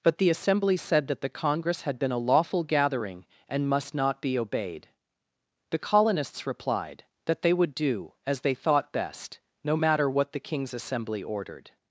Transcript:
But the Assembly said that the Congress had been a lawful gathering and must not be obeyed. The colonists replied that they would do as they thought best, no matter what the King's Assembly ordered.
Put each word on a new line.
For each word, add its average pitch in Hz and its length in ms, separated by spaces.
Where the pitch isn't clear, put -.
But 165 140
the 185 120
Assembly 196 480
said 151 300
that 139 140
the 139 80
Congress 160 520
had 127 180
been 131 120
a 123 60
lawful 143 460
gathering 131 640
and 139 220
must 139 240
not 135 280
be 131 160
obeyed. 104 500
The 160 80
colonists 208 720
replied 101 560
that - 160
they 175 120
would 175 220
do 117 380
as 143 160
they 139 120
thought 147 380
best, - 480
no 151 140
matter 156 320
what 139 220
the 127 80
King's 139 340
Assembly 113 480
ordered. 90 500